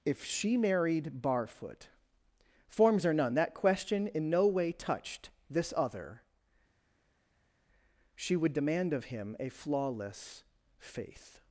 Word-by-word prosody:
If 145 - -2
she 220 +4 +1
married 165 - +1
Barfoot 125 -4 -4 0.8
(forms 215 -4 +5
or 165 - +4
none, 140 -6 +1
that 165 - +2
question 195 +2 +1
in 155 -4 -3
no 180 +4 +5
way 180 -4 +1
touched 175 - -6 0.2
this 170 +1 -2
other), - - -4 1.9
she 180 - -1
would 165 -2 +1
demand 155 +4 0
of 130 -5 -2
him 110 -3 -9
a 130 - -4
flawless 130 -8 -5 0.3
faith. - - -14
165 Hz, 120 wpm, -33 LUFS, 140-185 Hz, 1.9 s, forms